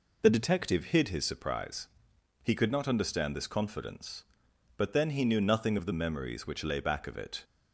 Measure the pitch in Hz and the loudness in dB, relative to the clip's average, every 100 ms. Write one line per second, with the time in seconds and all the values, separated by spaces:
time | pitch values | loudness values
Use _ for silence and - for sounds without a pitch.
0 | _ _ 220 156 - 180 - 87 - 165 | _ _ 6 6 2 0 2 0 2 2
1 | 151 80 - - 69 58 50 - - _ | 2 -2 -4 -4 -4 -4 -6 -12 -16 _
2 | _ _ _ _ - 110 110 143 139 117 | _ _ _ _ -2 2 2 2 0 0
3 | 95 87 73 71 - 107 104 - 60 50 | 0 -2 -2 -2 -4 -2 -2 -6 -8 -12
4 | - - _ _ _ _ _ - 101 143 | -14 -16 _ _ _ _ _ -4 0 2
5 | 156 139 123 110 101 110 113 104 87 82 | 2 2 2 4 4 4 2 0 0 -2
6 | 82 73 64 58 - 73 78 71 73 73 | -2 -2 -6 -8 -8 -6 -2 0 0 -2
7 | 65 53 50 - - _ _ | -4 -10 -10 -12 -14 _ _